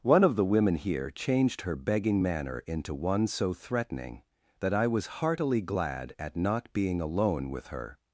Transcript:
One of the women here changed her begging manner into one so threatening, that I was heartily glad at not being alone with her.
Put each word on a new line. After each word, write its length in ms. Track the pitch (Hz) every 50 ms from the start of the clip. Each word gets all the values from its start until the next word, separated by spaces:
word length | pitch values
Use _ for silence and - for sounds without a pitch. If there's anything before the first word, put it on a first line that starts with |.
| -
One 200 | 120 147 185 202
of 120 | 165 117
the 100 | 104 98
women 300 | 95 104 110 107 98 85
here 360 | 76 - 95 82 67 67 69
changed 500 | 69 - - - 131 131 131 123 - -
her 140 | - 92 80
begging 480 | 69 67 - 107 107 98 110 101 98
manner 380 | 92 92 85 78 71 67 64 60 -
into 280 | - 82 80 - - 73
one 340 | 69 78 92 98 104 110
so 240 | 104 - - - 92
threatening, 720 | 90 - - - 120 120 117 _ 73 65 64 62 60 62 _ _ _ _ _ _ _ _
that 120 | - 95
I 160 | 98 104 113
was 320 | 120 117 110 - - - -
heartily 400 | 160 160 165 - 160 139 127 113
glad 540 | 95 85 101 92 85 73 67 65 65 60 -
at 200 | - 78 78 -
not 340 | 85 87 101 107 117 - -
being 300 | _ 101 98 92 90 87
alone 480 | 82 76 82 95 107 104 85 71 69 67
with 180 | 67 64 -
her. 320 | - - 64 58 57 62 _ _ _